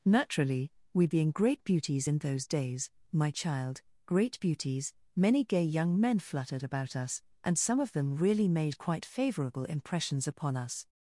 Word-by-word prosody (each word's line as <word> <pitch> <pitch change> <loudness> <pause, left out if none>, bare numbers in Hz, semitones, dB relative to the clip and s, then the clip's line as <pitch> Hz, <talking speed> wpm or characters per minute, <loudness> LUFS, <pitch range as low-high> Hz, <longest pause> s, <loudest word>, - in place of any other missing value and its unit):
Naturally, 150 - +3 0.2
we 175 -1 +7
being 160 -1 +3
great 235 - +2
beauties 150 -6 +1
in 150 0 +2
those 135 -3 -3
days, 130 -3 -2 0.2
my 150 -2 +2
child, 135 -4 -3 0.2
great 205 +8 +1
beauties, 145 -5 -2 0.2
many 220 +10 +5
gay 185 -8 +2
young 165 +3 +2
men 230 -1 +4
fluttered 135 -4 -6
about 135 0 -4
us, 125 -1 -4 0.2
and 175 -1 +1
some 235 - +4
of 280 -5 -1
them 140 -2 0
really 205 +6 +4
made 155 -5 +1
quite 170 -2 -3
favorable 150 - -2
impressions 150 -1 -2
upon 145 -2 -3
us. 125 0 -6
155 Hz, 165 wpm, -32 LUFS, 135-185 Hz, 0.2 s, we